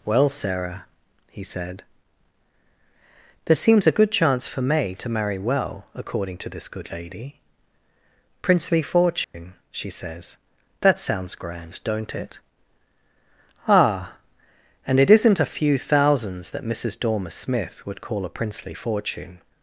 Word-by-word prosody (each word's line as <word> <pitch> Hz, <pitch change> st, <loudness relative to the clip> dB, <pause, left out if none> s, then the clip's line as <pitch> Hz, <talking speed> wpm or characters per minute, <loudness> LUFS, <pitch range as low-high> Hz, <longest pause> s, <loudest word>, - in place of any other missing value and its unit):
"Well, 130 Hz, +7 st, +3 dB
Sarah," 95 Hz, -8 st, -4 dB, 0.4 s
he 100 Hz, -, -11 dB
said, 90 Hz, -1 st, -6 dB, 1.6 s
"there 160 Hz, -, +5 dB
seems 220 Hz, +2 st, +5 dB
a -, -, +7 dB
good 215 Hz, -1 st, +3 dB
chance 130 Hz, -, +2 dB
for 130 Hz, -, -5 dB
May 130 Hz, -8 st, 0 dB
to 125 Hz, -, -6 dB
marry 105 Hz, -4 st, -2 dB
well, 125 Hz, +8 st, -4 dB
according 95 Hz, -2 st, -6 dB
to -, -, -6 dB
this -, -, -7 dB
good -, -, -11 dB
lady. 85 Hz, +11 st, -11 dB, 1.0 s
'Princely 170 Hz, -2 st, +3 dB
fortune,' 155 Hz, -, -1 dB, 0.2 s
she -, -, -6 dB
says. 85 Hz, +1 st, -8 dB, 0.4 s
That -, -, +6 dB
sounds 95 Hz, -1 st, 0 dB
grand, 85 Hz, -1 st, -11 dB
don't 110 Hz, 0 st, -4 dB
it?" -, -, -8 dB, 1.3 s
"Ah! -, -, +4 dB, 0.7 s
And 130 Hz, 0 st, +4 dB
it 135 Hz, -, +5 dB
isn't 215 Hz, -1 st, +8 dB
a -, -, -1 dB
few 145 Hz, -2 st, +2 dB
thousands 130 Hz, -11 st, +1 dB
that -, -, -8 dB
Missus 115 Hz, -1 st, 0 dB
Dormer 105 Hz, -7 st, -2 dB
Smith 115 Hz, +3 st, -2 dB
would 100 Hz, -, -9 dB
call 105 Hz, -4 st, -5 dB
a 90 Hz, -, -8 dB
princely 110 Hz, -2 st, -6 dB
fortune." 105 Hz, -5 st, -6 dB
110 Hz, 135 wpm, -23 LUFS, 90-140 Hz, 1.6 s, isn't